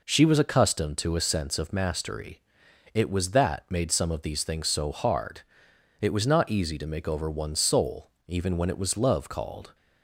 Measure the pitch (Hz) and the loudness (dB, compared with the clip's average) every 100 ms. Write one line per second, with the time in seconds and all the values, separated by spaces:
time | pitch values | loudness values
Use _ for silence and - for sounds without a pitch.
0 | - - 156 151 143 131 104 - 78 76 | 0 4 6 6 4 4 4 4 -2 -2
1 | 85 85 - 80 73 - 78 98 95 - | -2 0 0 -2 -2 -4 -2 -2 -2 -2
2 | - 104 - - _ _ _ _ - 110 | -6 -10 -12 -16 _ _ _ _ -4 -2
3 | 110 98 90 120 117 73 _ 85 80 - | 0 0 2 2 2 -2 _ -2 0 0
4 | 85 78 80 76 - 80 78 - 73 - | 0 -2 -4 -4 -4 -4 -2 -2 -2 -2
5 | 127 73 55 - - _ _ _ _ _ | 0 0 -4 -14 -20 _ _ _ _ _
6 | 104 104 117 160 - 104 82 76 78 78 | 0 0 2 2 2 0 0 -4 -6 -4
7 | 82 78 78 78 78 76 - 135 71 - | -4 -2 -4 -4 -4 -2 2 2 2 -6
8 | - _ - 87 95 85 87 - 95 101 | -16 _ -4 -2 0 0 0 -2 -4 0
9 | 127 82 - - 53 - - _ _ _ | 2 0 -2 -8 -8 -10 -16 _ _ _